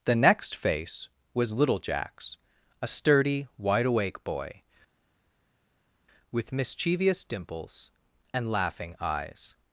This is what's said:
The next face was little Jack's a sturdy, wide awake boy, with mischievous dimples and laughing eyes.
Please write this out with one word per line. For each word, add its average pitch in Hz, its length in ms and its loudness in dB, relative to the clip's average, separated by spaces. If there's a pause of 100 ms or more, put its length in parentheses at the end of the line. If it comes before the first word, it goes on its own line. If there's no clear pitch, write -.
The 120 100 4
next 139 400 4
face - 560 -4 (240)
was 120 180 0
little 120 260 2
Jack's - 600 -6 (440)
a 120 60 -4
sturdy, 139 580 2 (120)
wide 104 260 2
awake 110 400 0
boy, 71 380 -6 (1700)
with 117 200 -2
mischievous 175 720 0
dimples - 680 -10 (440)
and 117 180 -2
laughing 87 480 -2
eyes. 76 560 -6 (160)